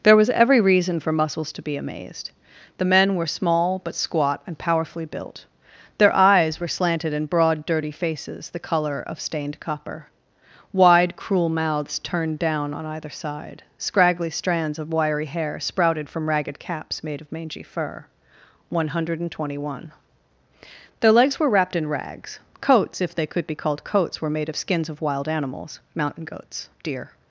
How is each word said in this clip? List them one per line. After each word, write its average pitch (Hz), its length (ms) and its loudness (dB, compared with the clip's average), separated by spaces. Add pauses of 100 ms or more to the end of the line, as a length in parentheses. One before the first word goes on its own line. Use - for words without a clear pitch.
There 214 120 8
was 214 160 6
every 240 280 6
reason 185 400 4
for 160 120 -2
Muscles 156 400 -2
to - 100 -12
be 147 160 -6
amazed. - 540 -10 (480)
The 185 60 0
men 190 300 4
were 170 120 0
small 175 560 0
but - 120 -8
squat 143 520 0
and 165 100 -8
powerfully 165 480 -2
built. - 400 -10 (540)
Their 208 160 6
eyes 185 440 6
were 175 80 -4
slanted 165 460 -2
in 151 140 -2
broad, 160 400 2
dirty 156 240 0
faces, 160 580 -6
the - 100 -8
color 151 460 -2
of - 160 -8
stained 147 380 -6
copper. - 480 -8 (680)
Wide, 175 420 6
cruel 175 340 0
mouths 156 500 -2
turned 160 400 -4
down 151 340 -2
on 156 120 -8
either 156 240 -8
side. - 520 -10 (160)
Scraggly 175 540 2
strands 160 480 -2
of 156 120 -6
wiry 156 360 0
hair 156 320 -4
sprouted 156 500 0
from 156 200 -4
ragged 151 280 -2
caps - 460 -8
made 147 180 -8
of 147 100 -14
mangy 160 320 -10
fur. - 420 -8 (640)
One 165 200 0
hundred 165 400 -4
twenty 143 420 -6
one 139 200 -12 (1120)
Their 220 100 6
legs 247 280 4
were 302 100 2
wrapped 190 260 2
in 156 140 0
rags. - 500 -8 (220)
Coats, - 400 2
if 180 120 -2
they 156 140 -2
could 170 180 -2
be 151 100 -6
called 151 280 -2
coats, - 380 0
were 156 100 -2
made 151 180 -4
of 151 60 -8
skins 165 340 -2
of 151 120 -10
wild 143 260 -2
animals, 156 520 -6 (140)
mountain 160 320 -4
goats, - 440 -12 (120)
deer. 135 300 -6 (200)